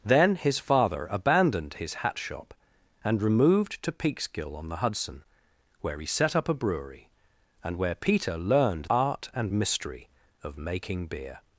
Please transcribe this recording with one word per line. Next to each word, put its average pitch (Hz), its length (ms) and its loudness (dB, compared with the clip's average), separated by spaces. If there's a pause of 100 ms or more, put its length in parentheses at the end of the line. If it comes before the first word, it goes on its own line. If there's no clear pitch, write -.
Then 156 320 6
his 143 220 0
father 90 540 2
abandoned 104 640 2
his - 200 -8
hat - 220 -4
shop - 380 -12 (480)
and 107 180 0
removed 139 640 4
to - 80 -2
Peekskill 78 640 -6
on 78 140 -8
the 82 80 -4
Hudson, 104 460 -4 (580)
where 76 180 -4
he 78 80 -8
set - 280 0
up 165 140 0
a 165 40 0
brewery, 73 560 -4 (540)
and 85 140 -4
where 87 180 0
Peter 135 420 0
learned 95 520 2
art 131 440 0
and 110 200 -2
mystery - 580 -2 (320)
of 73 160 -10
making 90 480 -6
beer. 69 340 -10 (180)